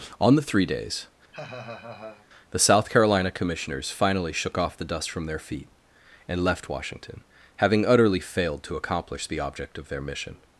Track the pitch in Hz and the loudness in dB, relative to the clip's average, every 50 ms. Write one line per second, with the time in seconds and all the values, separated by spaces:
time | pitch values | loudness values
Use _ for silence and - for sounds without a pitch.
0 | - - - _ - 117 139 156 143 - - 101 92 80 73 58 55 55 - - | -16 -18 -4 _ 6 6 6 6 4 2 2 2 2 2 0 -4 -4 -6 -8 -10
1 | - - _ _ _ _ - - 147 - 127 123 113 117 113 107 113 117 110 101 | -10 -14 _ _ _ _ -16 -16 -14 -12 -14 -14 -12 -14 -14 -14 -14 -16 -16 -14
2 | 110 110 107 - _ _ - - _ _ - 110 - - 101 104 107 - - 123 | -16 -16 -16 -18 _ _ -20 -20 _ _ -2 2 6 6 6 6 6 4 4 6
3 | 110 107 101 92 92 92 - - 98 87 82 - - - 71 - 87 - - - | 6 6 6 4 2 0 -2 -2 -2 -2 -2 -4 -4 -6 -6 -6 -6 -8 -2 0
4 | 104 98 95 95 87 82 - - - 95 - 90 87 82 - - 82 73 85 80 | 2 2 2 0 -2 -2 -4 -4 -4 -4 -2 -2 -2 -2 -4 -8 -8 -6 -6 -6
5 | - - - 92 82 78 78 78 - - 76 71 69 - _ _ _ _ _ _ | -6 -6 -6 -6 -6 -6 -6 -8 -8 -10 -10 -10 -10 -14 _ _ _ _ _ _
6 | _ - - - _ - 90 90 90 90 87 - - - 71 65 - - - - | _ -20 -20 -20 _ -6 -2 0 0 0 0 -2 -6 -8 -8 -8 -8 -10 -12 -14
7 | - - - - - _ _ _ - _ _ - 104 98 107 107 101 101 123 120 | -16 -16 -18 -18 -20 _ _ _ -20 _ _ 0 2 4 4 4 4 6 6 6
8 | 117 104 95 90 - - - 95 90 82 73 - - - 87 76 - - 92 85 | 6 6 4 0 -2 -4 -2 -2 0 0 -2 -4 -8 -8 -8 -6 -4 -2 -4 -4
9 | - - 67 69 - - 80 76 71 69 67 - 69 - _ - 73 - - 69 | -4 -6 -10 -10 -8 -6 -4 -4 -4 -6 -6 -8 -12 -10 _ -16 -10 -8 -8 -8
10 | 69 71 69 - - - - - _ _ _ | -8 -8 -8 -8 -10 -12 -14 -18 _ _ _